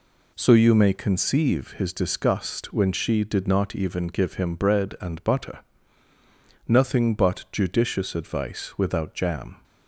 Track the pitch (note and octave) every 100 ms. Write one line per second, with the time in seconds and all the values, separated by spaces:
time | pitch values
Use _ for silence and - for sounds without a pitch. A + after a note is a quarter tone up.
0 | _ _ _ - - A#2 A2+ A2 G#2 F#2
1 | - F#2 - C#3 D3+ D#2 - - F2+ -
2 | F2+ - B2+ G2+ - - - B2+ F#2+ F#2
3 | - A2 G#2 G2+ F#2+ G2 G2 - F#2+ F2+
4 | F2 - F#2 - F2 E2+ G2 G#2 G2 -
5 | F2 D#2+ - C3+ - - _ _ _ _
6 | _ _ _ _ _ _ - A#2+ C3+ B2
7 | A#2 G#2+ F#2 F2+ - - F#2 - A#2+ -
8 | F#2 E2+ D#2 D2+ B1+ - - - F#2 E2+
9 | D#2 - F2+ D2+ G#1+ - _ _